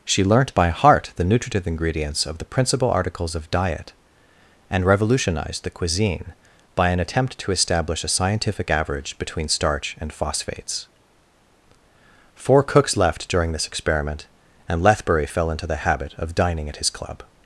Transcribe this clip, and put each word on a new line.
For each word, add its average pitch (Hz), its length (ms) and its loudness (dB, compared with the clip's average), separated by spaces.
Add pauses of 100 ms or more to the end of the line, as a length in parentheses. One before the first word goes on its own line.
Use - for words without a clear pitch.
She - 200 2
learnt 113 300 4
by 87 160 4
heart 120 460 4
the - 80 -2
nutritive 98 440 0
ingredients 80 580 -2
of 76 120 -10
the - 80 -12
principal 127 440 0
articles 87 460 -2
of 80 160 -6
diet, 90 420 -2 (760)
and 92 160 0
revolutionized 101 800 2
the - 60 -6
cuisine 87 640 -2 (420)
by 90 140 4
an 90 100 2
attempt 127 400 -2
to - 120 -4
establish 85 520 0
a - 80 -4
scientific 98 600 0
average 76 480 -2
between - 280 -4
starch - 520 -2
and 78 140 -8
phosphates. - 720 -8 (1500)
Four 139 300 4
cooks - 340 2
left 87 320 2
during 85 220 2
this 78 160 -4
experiment, 76 600 -2 (400)
and 85 140 0
Lethbury 90 440 4
fell 82 260 0
into 78 160 -6
the 78 160 -4
habit 76 340 -2
of 85 180 -6
dining 82 340 0
at 73 80 -10
his - 120 -2
club. - 340 -10 (220)